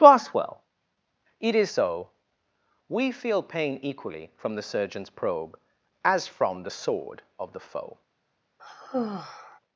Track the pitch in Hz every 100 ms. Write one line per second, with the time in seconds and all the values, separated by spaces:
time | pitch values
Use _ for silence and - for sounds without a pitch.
0 | 294 254 - 110 73 - _ _ _ _
1 | _ _ _ _ 220 220 196 - 95 85
2 | 90 _ _ _ _ _ _ _ _ 196
3 | 262 233 240 202 - 165 151 135 139 -
4 | 104 80 80 _ 113 107 - 110 98 104
5 | 95 - 107 85 82 - _ _ _ _
6 | 180 185 - - 110 92 92 - - 101
7 | 69 - _ - 92 92 - - - -
8 | _ _ _ _ _ _ - - - 262
9 | 220 190 151 - - - _